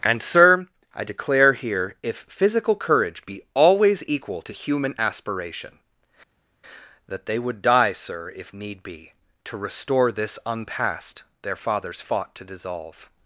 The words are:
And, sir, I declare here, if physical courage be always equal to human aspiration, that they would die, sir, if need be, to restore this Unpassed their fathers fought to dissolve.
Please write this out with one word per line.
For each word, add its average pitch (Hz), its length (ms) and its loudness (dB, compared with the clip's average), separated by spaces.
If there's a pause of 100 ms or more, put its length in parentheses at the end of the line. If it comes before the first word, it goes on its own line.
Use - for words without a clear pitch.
And, 113 180 0
sir, 180 460 6 (280)
I - 80 -6
declare 135 500 4
here, 98 480 -4
if - 260 -8
physical 214 480 0
courage 110 500 0
be 98 180 -12 (100)
always 196 540 4
equal 139 340 -4
to - 120 -14
human 143 440 -4
aspiration, 95 840 -6 (1300)
that 95 160 -8
they 110 140 -2
would 120 240 -6
die, 120 300 4
sir, 85 360 -10
if 95 240 -14
need 101 300 -10
be, 80 300 -16 (320)
to - 120 -10
restore 120 540 0
this 107 340 -6
Unpassed 113 760 -6 (200)
their 98 140 -4
fathers 98 440 -4
fought - 340 -6
to 98 100 -16
dissolve. 90 640 -12 (160)